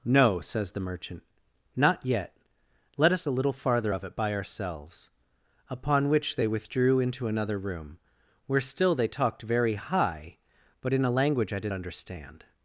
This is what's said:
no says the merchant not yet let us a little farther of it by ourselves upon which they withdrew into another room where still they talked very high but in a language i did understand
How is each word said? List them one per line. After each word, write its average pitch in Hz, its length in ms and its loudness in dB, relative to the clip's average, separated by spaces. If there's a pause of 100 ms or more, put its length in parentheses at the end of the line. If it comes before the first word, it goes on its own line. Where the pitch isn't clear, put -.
no 120 380 4
says 101 300 -4
the - 80 -8
merchant 90 420 -8 (540)
not 151 280 2
yet 117 320 -2 (640)
let 165 160 4
us 180 140 -2
a 135 80 0
little 135 160 0
farther 120 420 0
of 95 120 -2
it 92 120 -12
by 107 160 0
ourselves 90 800 -6 (580)
upon 139 420 0
which 151 260 2
they 117 100 2
withdrew 127 540 2
into 127 260 -2
another 107 320 -2
room 85 400 -8 (480)
where 135 160 2
still 185 320 0
they 120 140 2
talked 127 340 -2
very 117 320 2
high 92 640 -2 (420)
but 131 140 0
in 135 100 2
a 127 60 2
language 131 420 2
i 101 60 -2
did 101 160 -2
understand 87 720 -8 (200)